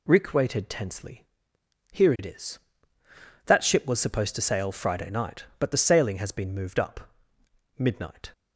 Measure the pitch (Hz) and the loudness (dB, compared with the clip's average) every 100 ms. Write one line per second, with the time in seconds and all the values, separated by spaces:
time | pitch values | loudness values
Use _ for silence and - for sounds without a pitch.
0 | - 185 - 147 127 113 98 - 95 - | 6 4 6 0 0 -2 -6 -8 -8 -8
1 | - 135 _ _ _ _ _ _ _ - | -14 -18 _ _ _ _ _ _ _ 4
2 | 185 120 - - - - _ _ _ _ | 4 4 -4 -10 -14 -14 _ _ _ _
3 | _ - - _ - 202 - 185 131 123 | _ -20 -20 _ 2 4 4 0 0 -2
4 | - - 104 - - 98 98 - 95 87 | -2 -2 -4 -4 -2 -2 -4 -4 -4 -4
5 | 82 101 113 - - _ - - - 170 | -4 -6 -6 -10 -20 _ -2 0 4 4
6 | 123 95 104 - 92 98 92 - 98 - | 4 -2 -6 -6 -6 -6 -2 -2 -2 -8
7 | - _ _ _ _ _ _ - 127 - | -18 _ _ _ _ _ _ -2 -2 -2
8 | 80 - - _ _ | -12 -12 -18 _ _